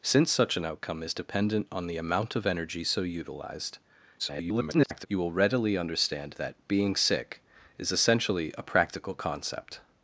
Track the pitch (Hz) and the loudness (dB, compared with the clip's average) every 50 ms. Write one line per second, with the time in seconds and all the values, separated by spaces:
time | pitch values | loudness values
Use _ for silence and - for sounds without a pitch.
0 | - - - 135 165 - - - 117 - - 98 82 80 78 - - - 85 80 | 0 4 6 6 6 6 4 2 2 2 0 -2 -2 -4 -4 -6 -6 -6 -6 -6
1 | 80 80 - - - - - 101 104 107 107 107 - _ - 92 87 87 85 82 | -6 -6 -6 -8 -8 -2 0 0 2 2 2 0 -2 _ -6 -6 -4 -4 -4 -4
2 | 82 82 87 95 110 113 - 117 98 101 90 85 82 78 - 85 82 - - 104 | -2 0 0 0 0 0 -4 -2 0 0 0 0 -4 -4 -6 -6 -4 -2 -2 -2
3 | 92 87 85 85 76 - 67 71 71 - - - - - - - _ _ _ _ | -2 -2 -4 -6 -6 -8 -10 -10 -10 -10 -10 -8 -10 -10 -12 -14 _ _ _ _
4 | - - _ _ - - 143 - 85 85 - 117 139 151 - 170 139 - - - | -20 -20 _ _ -8 -6 -4 -4 -2 0 0 0 0 2 4 4 4 4 2 -12
5 | - _ 101 92 87 85 82 90 98 101 127 127 113 107 101 90 85 82 82 - | -6 _ 0 0 0 0 4 4 4 4 4 2 2 2 2 2 0 0 0 0
6 | - - 76 71 71 71 - - 69 64 - _ _ - 101 101 101 101 95 - | 0 0 -2 -6 -6 -8 -6 -6 -6 -6 -6 _ _ 0 2 2 2 2 2 0
7 | - - 98 69 - _ - - _ _ - - - - _ - 90 90 95 87 | 2 2 2 0 -2 _ -14 -18 _ _ -20 -20 -20 -20 _ -8 -6 -2 0 2
8 | - - 113 113 - - 98 87 80 78 - - - - - 95 85 - - 90 | 4 4 4 4 4 0 0 0 -2 -4 -6 -10 -12 2 4 4 4 4 -2 -8
9 | - 98 92 - - 82 73 71 - - 58 55 - - - - - _ _ _ | -8 -8 -8 -4 -4 -4 -4 -4 -6 -8 -8 -8 -10 -12 -18 -18 -18 _ _ _